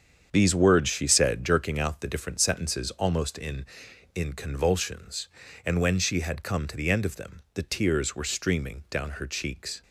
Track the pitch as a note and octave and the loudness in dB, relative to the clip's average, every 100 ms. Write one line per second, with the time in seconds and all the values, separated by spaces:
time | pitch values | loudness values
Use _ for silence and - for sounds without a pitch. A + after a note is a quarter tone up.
0 | _ _ _ G#2 G2 F2 F#2+ F2 C2+ - | _ _ _ 4 4 6 8 8 4 -4
1 | C#2+ - C2+ A1+ B1+ E2+ - D2 D2+ D2+ | 2 4 4 2 2 2 2 -2 -2 -2
2 | C#2+ - - - - - E2 - - - | -6 -6 -8 -2 0 0 -4 -4 -6 -2
3 | F#2+ E2 D2+ - D#2 C#2 C2+ - - - | 0 0 -2 -6 -8 -8 -10 -16 -20 -20
4 | _ F#2 D#2 C2+ D2+ C#2 D#2+ F#2 - G1+ | _ -6 -6 -6 -6 0 2 2 -2 -8
5 | G1+ - - - - - - F2 F2 F#2 | -12 -12 -12 -18 -20 -8 -2 2 4 2
6 | - F2+ D#2+ D2 - F2 D2 D2+ D#2 G#2 | 0 -2 -2 -6 -4 -4 -4 -4 0 0
7 | F#2+ - - - _ - - - G2 D2+ | 0 -6 -14 -16 _ -8 -6 0 2 2
8 | C#2 - D2 - - E2+ C2+ C2 - C#2+ | 0 -6 -6 -2 0 0 -2 -10 -8 -6
9 | D2 C#2+ C#2 - D2 B1+ - - _ | -6 -8 -8 -6 -6 -8 -12 -14 _